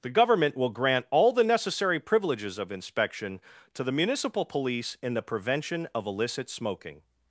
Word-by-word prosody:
The 125 - -8
government 170 - +5
will 125 -1 +1
grant 125 +2 +2
all 235 +2 +7
the 245 -2 +5
necessary 200 -6 +2
privileges 125 - 0
of - - -6
inspection 95 0 -4 0.4
to - - -4
the 130 - -2
municipal 215 - 0
police 125 -6 -3
in 125 -1 -4
the 115 - -1
prevention 145 - -3
of 115 -2 -4
illicit 110 +4 -3
smoking. - - -8
135 Hz, 165 wpm, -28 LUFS, 120-195 Hz, 0.4 s, all